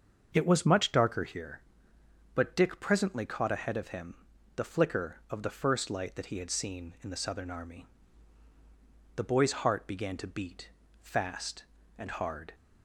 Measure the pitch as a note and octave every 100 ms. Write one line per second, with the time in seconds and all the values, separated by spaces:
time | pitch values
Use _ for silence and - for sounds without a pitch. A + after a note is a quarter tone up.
0 | _ _ _ D#3+ E3 E3+ D3+ G3 - C3
1 | A#2 - E2+ F2 D#2+ - - - - -
2 | - - - - B2+ - F3+ - - G3+
3 | - A#2+ G#2+ - A2 G#2 - A2+ - F#2
4 | E2+ - - - - - A#2 - D#3+ F#2+
5 | E2 - - A2 G#2 - C#3 B2+ - F#2+
6 | F#2 - - G2 F2+ - G#2 F2+ E2+ -
7 | G#2 F2+ - F#2+ F2+ F2 E2+ E2 - _
8 | - - - - - - - - - -
9 | - - G#2 B2 C#3 - B2 G2+ - G2
10 | G2+ F2+ F#2+ G#2+ F#2 - - _ _ -
11 | - A#2 F#2 - - - - - - -
12 | G2+ - F2 D#2 D#2+ - _ -